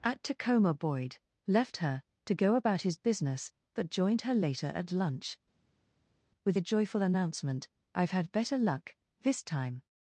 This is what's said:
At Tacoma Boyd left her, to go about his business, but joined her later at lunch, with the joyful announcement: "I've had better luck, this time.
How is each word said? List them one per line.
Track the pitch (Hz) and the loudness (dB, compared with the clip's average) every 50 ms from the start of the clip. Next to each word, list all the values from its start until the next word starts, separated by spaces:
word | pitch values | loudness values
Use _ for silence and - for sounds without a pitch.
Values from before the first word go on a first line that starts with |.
| - | -2
At | 233 269 - - | -2 -4 -4 -6
Tacoma | - 269 - - 240 247 233 202 175 151 | -8 -6 -4 0 2 4 4 4 4 2
Boyd | 143 - 156 139 131 127 127 - - _ _ _ _ _ | 0 -2 -2 -2 -2 -4 -6 -8 -14 _ _ _ _ _
left | - 190 220 254 - - | 2 2 2 2 0 -4
her, | - 170 147 131 135 - _ _ _ _ | -2 -2 -2 -2 -4 -6 _ _ _ _
to | - 190 | -2 0
go | - 196 196 220 | 2 4 4 4
about | 254 - 226 196 175 | 4 2 2 0 2
his | - 185 170 | 0 -2 -2
business, | _ _ 233 220 - 160 139 135 135 - - _ _ _ _ _ | _ _ -2 0 0 0 -2 -2 -4 -8 -14 _ _ _ _ _
but | - 185 160 | -6 -6 -4
joined | - 196 185 196 226 226 | 0 0 2 2 2 0
her | - 247 254 | 0 0 0
later | 220 180 147 135 - 151 143 | 2 2 2 0 -2 -4 -4
at | - - 180 175 | -4 -4 -4 -2
lunch, | 180 185 190 156 131 - - - - _ _ _ _ _ _ _ _ _ _ _ _ _ _ _ _ _ _ _ _ _ _ | -2 0 0 0 -2 -4 -6 -10 -12 _ _ _ _ _ _ _ _ _ _ _ _ _ _ _ _ _ _ _ _ _ _
with | 202 | 0
the | 175 196 | 0 0
joyful | 170 - 220 214 214 196 - 214 | 0 0 0 0 0 0 0 0
announcement: | 196 185 185 190 185 165 156 - - 139 131 131 - _ _ _ _ _ _ | 0 2 2 2 0 -2 -2 -4 -4 -2 -2 -4 -6 _ _ _ _ _ _
"I've | 185 180 165 | 0 0 0
had | - 185 170 170 - | 0 -2 -2 0 -2
better | 208 233 - 285 | -2 -2 0 0
luck, | 262 233 196 170 165 _ - - _ _ _ _ _ | 0 2 2 0 -2 _ -14 -20 _ _ _ _ _
this | - 262 262 - | -2 -2 -2 -2
time. | - - 160 139 127 127 123 127 _ _ _ _ | -4 -4 -4 -2 -2 -4 -6 -8 _ _ _ _